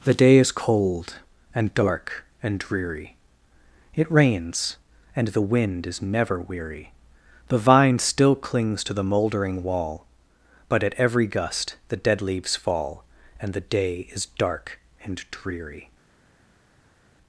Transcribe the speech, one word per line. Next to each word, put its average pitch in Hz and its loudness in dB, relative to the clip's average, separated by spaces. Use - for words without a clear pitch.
The 131 4
day 131 8
is 127 6
cold, 95 -2
and 110 -2
dark, 95 -2
and 104 -4
dreary; 85 -8
It 160 -2
rains, 113 0
and 120 0
the 107 0
wind 98 0
is 87 -8
never 101 -2
weary; 82 -12
The 127 0
vine 127 6
still 139 2
clings 113 -2
to - -6
the 101 -2
moldering 98 0
wall, 87 -4
But 110 0
at 101 0
every 120 2
gust - -6
the - -4
dead 104 0
leaves 95 -4
fall, 80 -4
And 98 -6
the 95 -6
day 92 -4
is - -8
dark - -6
and 92 -10
dreary. 82 -12